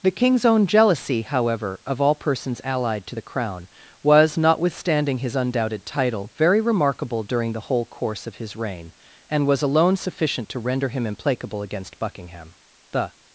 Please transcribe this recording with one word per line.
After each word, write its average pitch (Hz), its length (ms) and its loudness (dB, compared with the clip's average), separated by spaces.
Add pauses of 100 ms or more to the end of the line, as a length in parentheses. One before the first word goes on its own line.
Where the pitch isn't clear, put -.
The 190 80 4
king's 247 340 2
own 220 200 6
jealousy, 175 560 4
however, 113 640 -2
of 131 160 -4
all 143 140 4
persons 135 480 -4
allied 123 420 -4
to - 100 -10
the 113 100 -8
crown, 95 440 -6 (340)
was, 151 380 6
notwithstanding 156 800 0
his 120 160 -4
undoubted 117 500 -2
title, 117 520 -2
very 185 240 4
remarkable 139 640 0
during 117 260 0
the 110 160 -8
whole 120 180 0
course - 400 -6
of 110 120 -10
his 110 180 -10
reign; 92 400 -8 (360)
and 147 180 0
was 139 140 2
alone 156 340 4
sufficient - 540 -4
to 127 100 -8
render 127 300 -2
him 120 160 -4
implacable 107 560 -4
against 98 360 -10
Buckingham. 87 580 -10 (360)
The 110 220 -4 (200)